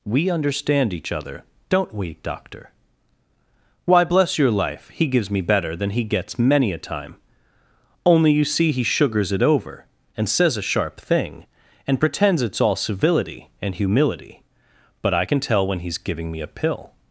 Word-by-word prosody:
We 135 - +1
understand 145 - 0
each 80 -4 -7
other, - - -7 0.3
don't 185 -7 +1
we, 95 -7 -6
doctor? - - -10 1.1
Why, 175 0 +7
bless 175 0 +2
your 135 -3 +5
life, 100 -4 -2
he 165 - -1
gives 125 -8 0
me 100 -1 -1
better 85 -3 0
than 100 +3 -3
he 120 +3 -1
gets 105 0 -4
many 130 -2 +4
a 85 - -7
time; - - -9 0.9
only, 160 -3 +6
you 150 0 +3
see, 155 +2 +2
he 130 -3 -2
sugars 110 -6 +1
it 95 - 0
over, - - +1 0.3
and 110 - -1
says 165 - +3
a 100 - -4
sharp - - -2
thing, - - -2 0.4
and 135 -2 0
pretends 170 0 +2
it's 110 -6 -3
all - - +3
civility 100 -3 -1
and 100 -3 -4
humility; 105 +10 -1 0.6
but 100 - +1
I 85 +1 +2
can 140 +9 0
tell 100 -7 +1
when 95 -2 -2
he's 85 -1 -5
giving 80 0 -6
me 80 -1 -7
a 75 - -6
pill." - - -5
120 Hz, 175 wpm, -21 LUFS, 95-150 Hz, 1.1 s, Why